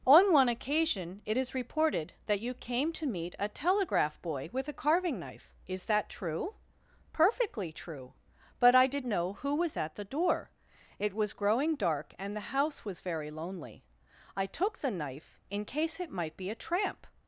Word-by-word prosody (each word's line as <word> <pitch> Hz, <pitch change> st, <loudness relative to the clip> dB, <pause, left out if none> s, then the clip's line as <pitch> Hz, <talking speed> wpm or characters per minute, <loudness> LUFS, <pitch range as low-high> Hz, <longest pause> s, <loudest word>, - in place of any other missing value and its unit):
"On 340 Hz, +8 st, +9 dB
one 270 Hz, -4 st, +7 dB
occasion 235 Hz, -, 0 dB
it 215 Hz, +3 st, +1 dB
is 260 Hz, 0 st, -1 dB
reported 260 Hz, -, 0 dB
that 210 Hz, -2 st, +2 dB
you 245 Hz, +4 st, -3 dB
came 250 Hz, +7 st, -1 dB
to 315 Hz, -, -3 dB
meet 175 Hz, -, -3 dB
a 205 Hz, -, 0 dB
telegraph 345 Hz, -, +1 dB
boy 160 Hz, -3 st, -3 dB
with 265 Hz, +2 st, -2 dB
a 295 Hz, -, -6 dB
carving 320 Hz, -, +2 dB
knife. -, -, -11 dB
Is 185 Hz, 0 st, -5 dB
that 210 Hz, -2 st, +2 dB
true?" 175 Hz, -, -4 dB, 0.6 s
"Perfectly 335 Hz, -, +2 dB
true. 145 Hz, -5 st, -9 dB, 0.5 s
But 245 Hz, +1 st, +8 dB
I 255 Hz, 0 st, +8 dB
did 275 Hz, -1 st, -3 dB
know 190 Hz, -5 st, 0 dB
who 280 Hz, +7 st, -2 dB
was 335 Hz, 0 st, 0 dB
at 155 Hz, 0 st, -2 dB
the 205 Hz, -, -7 dB
door. 310 Hz, -, 0 dB, 0.5 s
It 210 Hz, -1 st, -1 dB
was 210 Hz, -1 st, 0 dB
growing 240 Hz, +10 st, +2 dB
dark, 155 Hz, -, -1 dB
and 200 Hz, +2 st, -5 dB
the 210 Hz, -, -5 dB
house 285 Hz, +2 st, 0 dB
was 195 Hz, -5 st, -6 dB
very 160 Hz, -4 st, -3 dB
lonely. 165 Hz, +3 st, -8 dB, 0.5 s
I 195 Hz, 0 st, 0 dB
took 400 Hz, -, -1 dB
the 275 Hz, -, 0 dB
knife 150 Hz, -, -7 dB
in 205 Hz, +1 st, -2 dB
case 320 Hz, -, -2 dB
it 360 Hz, -2 st, -4 dB
might 165 Hz, -, -4 dB
be 185 Hz, 0 st, -5 dB
a 215 Hz, -, -3 dB
tramp." 355 Hz, -, -2 dB
225 Hz, 185 wpm, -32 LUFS, 185-300 Hz, 0.6 s, On